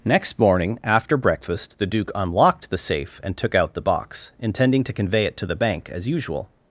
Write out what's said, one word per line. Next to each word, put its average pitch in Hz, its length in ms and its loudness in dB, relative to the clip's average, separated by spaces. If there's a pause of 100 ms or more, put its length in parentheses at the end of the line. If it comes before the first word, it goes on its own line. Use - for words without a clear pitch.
"Next 165 360 2
morning, 95 440 4
after 113 320 2
breakfast, 87 640 -2
the 104 80 0
Duke 95 300 -2
unlocked 98 560 0
the 92 60 -2
safe - 460 -2
and 92 140 -6
took - 160 -2
out 92 220 2
the - 60 -6
box, - 580 -4
intending 127 460 2
to 113 80 -8
convey 104 320 0
it - 120 -4
to - 80 -6
the 87 100 -4
bank 107 360 -2
as 90 180 -6
usual. 101 420 -6 (200)